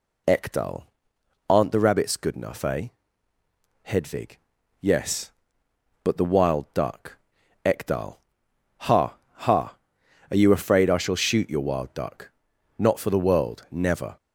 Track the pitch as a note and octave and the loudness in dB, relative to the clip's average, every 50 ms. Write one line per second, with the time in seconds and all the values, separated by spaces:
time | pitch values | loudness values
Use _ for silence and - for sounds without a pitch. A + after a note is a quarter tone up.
0 | _ _ _ _ _ - F2+ - - - - - G1+ G1+ G1+ G1+ - _ _ _ | _ _ _ _ _ 0 0 0 -2 -6 -6 -6 -6 -6 -8 -12 -16 _ _ _
1 | _ _ _ _ _ _ _ _ _ - F#2+ G#2 G#2 F2+ - G#2+ G#2+ G#2+ G#2 F#2+ | _ _ _ _ _ _ _ _ _ 4 4 4 4 4 2 2 2 4 2 2
2 | - - - - - E2 - B1+ A1+ G#1+ - - - C#2+ C2+ C#2+ G2 B2+ _ _ | -2 -2 -6 -4 -4 -6 -6 -6 -12 -12 -10 -6 -4 -4 -4 -4 -6 -8 _ _
3 | _ _ _ _ _ _ _ _ _ _ _ _ _ _ _ _ _ - - F#2+ | _ _ _ _ _ _ _ _ _ _ _ _ _ _ _ _ _ -4 -4 -4
4 | D2+ - - C2 A1+ _ - _ _ _ _ _ _ _ _ _ - F#2+ F2 C2+ | -2 -4 -10 -10 -10 _ -20 _ _ _ _ _ _ _ _ _ 2 2 2 2
5 | - - - - - - _ _ _ _ _ _ _ _ _ _ _ _ _ _ | 0 -6 -8 -8 -10 -14 _ _ _ _ _ _ _ _ _ _ _ _ _ _
6 | _ F2+ - - F#2 F2 F#2 G2 F#2 E2+ D#2+ D2 C#2 _ _ F#2 D2+ A#1+ - - | _ -2 0 2 0 2 4 4 4 4 2 -2 -4 _ _ -2 -2 -2 -6 -12
7 | _ - - _ _ _ _ _ _ _ _ _ _ G2 - - - - D2+ A#1 | _ -20 -20 _ _ _ _ _ _ _ _ _ _ -2 0 0 -4 -6 -6 -6
8 | G#1 G1+ - _ _ _ _ _ _ _ _ _ _ _ _ _ - - A#2+ F#2+ | -6 -12 -14 _ _ _ _ _ _ _ _ _ _ _ _ _ 0 2 2 2
9 | C#2+ A1+ - _ _ _ _ - - B2+ A2 D#2 B1 - - _ _ _ _ _ | 2 0 -6 _ _ _ _ -6 0 2 2 2 0 -4 -14 _ _ _ _ _
10 | _ _ _ _ _ _ - G2+ G2+ G2+ G2+ F2 - - G2+ F#2+ F#2+ F2 F2+ F2 | _ _ _ _ _ _ 2 4 6 6 4 4 2 2 4 4 4 2 2 -2
11 | - - F#2 - - - - A2+ G2 - D2+ D2 C#2 C#2+ C2+ C2 B1+ B1+ _ D2 | -2 -4 -4 -2 -2 -2 -2 -2 -2 -2 -6 -4 -4 -4 -6 -6 -8 -10 _ -10
12 | B1 - - - - - _ _ _ _ _ _ _ _ _ - G#2 A2+ - - | -10 -10 -12 -18 -20 -20 _ _ _ _ _ _ _ _ _ 0 0 0 0 0
13 | - G#2+ F#2+ G2 F2+ F#2 F#2 D#2+ C2+ A#1 A1+ - - _ D2 E2+ F2+ F2+ E2+ - | -4 -2 -2 0 2 2 2 2 0 -2 -8 -14 -18 _ -6 -4 -2 -2 -2 -2
14 | C2+ G#1 G1+ _ _ _ | -6 -12 -12 _ _ _